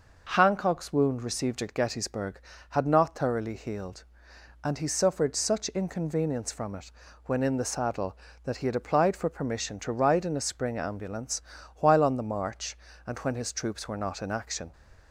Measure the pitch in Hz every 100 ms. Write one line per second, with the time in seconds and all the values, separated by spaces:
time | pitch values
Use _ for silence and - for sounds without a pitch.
0 | - - - - 190 202 190 160 - 143
1 | 139 127 120 - 127 117 110 - 120 117
2 | - 110 98 - - - - 143 143 156
3 | 160 - 131 117 110 110 - 104 92 92
4 | - - - - - - 147 143 151 -
5 | 190 - 147 - - 214 - 190 190 180
6 | 160 160 160 127 107 - 107 98 - -
7 | - - - 127 135 131 123 - 120 117
8 | 95 - - - - 120 127 120 - 151
9 | 175 190 165 - 135 113 - 101 - 117
10 | 135 170 175 147 - - 123 113 87 104
11 | 98 107 127 - - - - - 151 156
12 | 143 127 110 104 95 - - - - -
13 | - 120 135 123 117 - 113 104 - 104
14 | 101 - 101 110 - - 85 - - -
15 | -